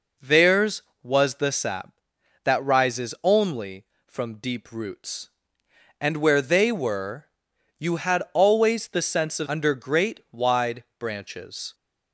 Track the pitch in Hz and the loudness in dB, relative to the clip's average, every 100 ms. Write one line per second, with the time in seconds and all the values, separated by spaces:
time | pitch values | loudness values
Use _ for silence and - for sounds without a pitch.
0 | _ _ 131 156 180 190 214 - _ _ | _ _ 2 6 6 4 0 -4 _ _
1 | 123 135 143 - 143 - 113 92 - _ | -2 2 2 0 -4 -2 -4 -6 -10 _
2 | _ _ _ _ - 127 135 131 131 120 | _ _ _ _ 0 0 2 2 2 -2
3 | 120 - 175 214 202 127 98 95 _ _ | -8 -2 2 4 2 -4 -8 -12 _ _
4 | _ - 117 107 127 120 - 113 107 92 | _ -8 -8 -6 -6 -6 -8 -8 -8 -8
5 | - - - _ _ _ _ _ _ _ | -10 -10 -12 _ _ _ _ _ _ _
6 | 147 151 156 143 127 180 226 214 123 98 | -4 2 4 2 4 2 2 0 -2 -4
7 | 95 127 _ _ _ _ _ _ 160 165 | -6 -10 _ _ _ _ _ _ -4 -4
8 | 185 180 - 165 202 220 220 226 - 175 | 0 -2 0 2 4 6 2 0 -4 -4
9 | 165 175 156 - 147 151 151 135 131 156 | -2 -2 -2 -4 -4 0 0 0 0 0
10 | 208 - _ 117 123 123 120 120 _ _ | 0 -6 _ -2 2 2 0 -6 _ _
11 | 117 104 98 - 92 - - _ _ _ | -8 -8 -10 -14 -14 -12 -12 _ _ _
12 | _ | _